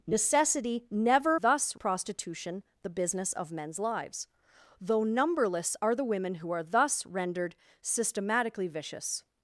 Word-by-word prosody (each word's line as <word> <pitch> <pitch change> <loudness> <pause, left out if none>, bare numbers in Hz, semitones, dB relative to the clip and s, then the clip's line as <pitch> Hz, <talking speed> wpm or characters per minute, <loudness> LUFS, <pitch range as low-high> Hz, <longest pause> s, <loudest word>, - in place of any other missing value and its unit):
Necessity 240 +1 +3
never 265 +10 +4
thus 290 -2 +3
prostitution 185 -2 -5 0.2
the 195 - -6
business 185 +1 -1
of 180 -3 -7
men's 160 +1 -8
lives; 225 +1 -4 0.5
though 220 +3 +1
numberless 225 - +1
are 220 +2 +3
the 275 - -2
women 190 -5 -2
who 170 0 -9
are 170 -1 -2
thus 235 - +3
rendered 180 -2 -4 0.3
systematically 225 -2 0
vicious. 155 -4 -5
210 Hz, 125 wpm, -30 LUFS, 180-235 Hz, 0.5 s, never